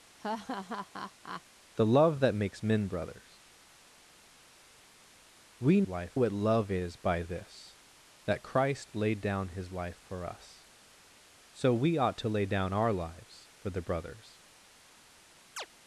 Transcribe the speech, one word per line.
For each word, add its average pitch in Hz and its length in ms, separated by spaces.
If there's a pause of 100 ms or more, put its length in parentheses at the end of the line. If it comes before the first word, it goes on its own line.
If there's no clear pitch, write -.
(1800)
THE 110 100
LOVE 143 340
THAT 123 140
MAKES 104 280
MEN 107 260
BROTHERS - 540 (2250)
We 175 260
life 87 300
what 120 200
love 104 360
is 90 280
by 85 260
this, - 560 (460)
that 104 180
Christ 135 500
laid 107 280
down 98 280
his 90 220
life 90 320
for 90 220
us; - 420 (840)
so - 240
we 147 240
ought 117 200
to 120 120
lay 104 160
down 95 280
our 110 180
lives 82 680
for - 120
the 92 120
brothers. - 640 (1400)